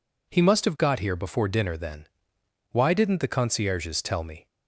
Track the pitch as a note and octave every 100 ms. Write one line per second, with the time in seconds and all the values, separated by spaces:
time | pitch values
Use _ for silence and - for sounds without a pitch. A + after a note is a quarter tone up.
0 | _ _ _ - F3 G#3+ G#3 D3+ D3 B2
1 | F#2+ F2+ F#2 - G2+ A2 G2 D#2+ D#2+ D2+
2 | D#2 _ _ _ _ _ _ A#2 C#3 F3+
3 | G#3 F#3 B2+ - A#2+ - G2+ F#2 D#2+ D2+
4 | - F2+ E2 D#2 _ _